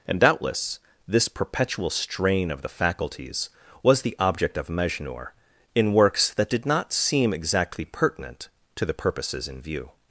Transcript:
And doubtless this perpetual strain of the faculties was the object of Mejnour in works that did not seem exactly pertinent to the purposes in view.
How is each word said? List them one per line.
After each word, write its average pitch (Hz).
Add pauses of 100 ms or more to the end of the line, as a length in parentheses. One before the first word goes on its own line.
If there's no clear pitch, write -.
And 90
doubtless - (280)
this 107
perpetual -
strain 92
of 69
the 67
faculties - (340)
was 131
the 117
object 90
of 76
Mejnour 78 (420)
in 107
works 104
that -
did 120
not 151
seem 123
exactly 85
pertinent - (260)
to -
the 78
purposes 69
in 65
view. 71 (180)